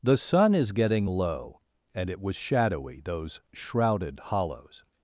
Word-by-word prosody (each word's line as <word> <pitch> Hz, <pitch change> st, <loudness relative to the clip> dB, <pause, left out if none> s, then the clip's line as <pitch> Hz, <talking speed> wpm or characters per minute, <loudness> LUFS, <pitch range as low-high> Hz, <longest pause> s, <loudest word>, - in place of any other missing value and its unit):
The 130 Hz, +2 st, +6 dB
sun 200 Hz, -, +5 dB
is 140 Hz, -, +2 dB
getting 110 Hz, -1 st, +2 dB
low 90 Hz, -3 st, -3 dB, 0.3 s
and 90 Hz, 0 st, -4 dB
it 95 Hz, +1 st, -8 dB
was 95 Hz, -2 st, -4 dB
shadowy 115 Hz, -, -1 dB
those 80 Hz, -2 st, -7 dB
shrouded 105 Hz, -11 st, -1 dB
hollows. -, -, -5 dB
100 Hz, 145 wpm, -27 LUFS, 90-120 Hz, 0.3 s, The